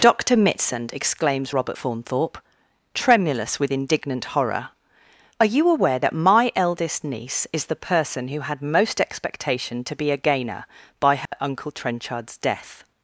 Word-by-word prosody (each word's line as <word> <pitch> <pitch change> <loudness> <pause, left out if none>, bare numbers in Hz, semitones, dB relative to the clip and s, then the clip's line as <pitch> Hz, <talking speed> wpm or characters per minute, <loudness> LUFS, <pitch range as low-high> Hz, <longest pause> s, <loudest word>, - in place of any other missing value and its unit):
Doctor 235 +1 +6
Mitsand," 125 - +2
exclaims 135 -3 0
Robert 130 -2 -2
Faunthorpe, 125 +5 -3 0.6
tremulous 170 - +3
with 140 -1 0
indignant 135 -1 -1
horror," - - -2 0.7
are 225 - +7
you 285 +11 +4
aware 275 - +3
that - - +2
my 200 +9 +5
eldest 175 -4 0
niece 130 -1 -3
is 155 -3 -2
the 160 - -4
person 150 -7 -1
who 150 +3 -5
had 145 -1 -5
most 160 +9 +2
expectation 125 -1 -3
to 150 - -6
be 150 -1 -1
a 140 - +1
gainer 135 -6 -1 0.3
by 140 0 +5
her 135 - -8
uncle 140 +2 -5
Trenchard's 120 -3 -6
death - - -4
145 Hz, 145 wpm, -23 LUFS, 130-170 Hz, 0.7 s, are